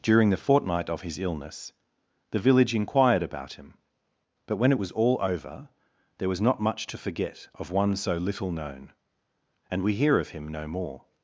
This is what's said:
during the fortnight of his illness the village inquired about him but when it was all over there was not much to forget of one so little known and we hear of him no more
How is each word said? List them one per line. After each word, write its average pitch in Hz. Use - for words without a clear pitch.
during 113
the 110
fortnight 90
of 82
his 85
illness 78
the 110
village 127
inquired 113
about 69
him 71
but 104
when 123
it 127
was 95
all 120
over 90
there 95
was 90
not 110
much 107
to 113
forget -
of 87
one 98
so 90
little 92
known 71
and 95
we 101
hear 135
of 80
him 76
no 78
more 78